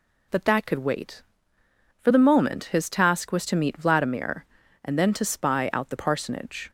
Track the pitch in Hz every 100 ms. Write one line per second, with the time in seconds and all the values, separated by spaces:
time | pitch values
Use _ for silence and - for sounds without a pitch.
0 | _ _ _ 190 - 214 - 139 135 -
1 | - - _ _ _ _ _ _ _ _
2 | - 254 262 294 139 - - 165 - -
3 | 180 175 - 175 - 175 147 - 165 160
4 | 135 123 - - _ _ _ _ - 143
5 | 196 208 214 - 143 131 131 - - -
6 | - 151 - 123 - - -